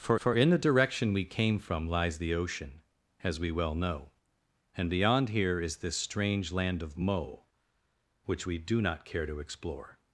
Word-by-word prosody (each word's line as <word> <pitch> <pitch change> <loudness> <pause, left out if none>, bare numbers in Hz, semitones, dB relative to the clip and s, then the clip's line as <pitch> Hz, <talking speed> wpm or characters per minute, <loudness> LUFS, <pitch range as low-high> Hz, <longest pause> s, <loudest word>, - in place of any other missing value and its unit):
For 115 -1 +3
for 120 +1 +2
in 125 +7 +7
the 175 - +7
direction 130 -7 +4
we 95 -2 0
came 110 +2 +1
from 80 -4 -4
lies 85 -1 0
the 85 0 -3
ocean, 80 -3 -4 0.4
as 80 - -2
we 85 -1 -2
well 80 -2 -1
know, 80 -5 -4 0.6
and 90 -3 -2
beyond 110 +9 +4
here 95 -5 +1
is 85 -1 -3
this - - -4
strange 100 -3 -1
Land 90 -1 -1
of 80 -1 -10
Mo, 90 -4 -3 0.8
which - - -4
we 90 -2 -3
do 115 +8 0
not 85 -7 -1
care 80 -3 -4
to 75 -1 -7
explore. - - -10
90 Hz, 185 wpm, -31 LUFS, 85-105 Hz, 0.8 s, in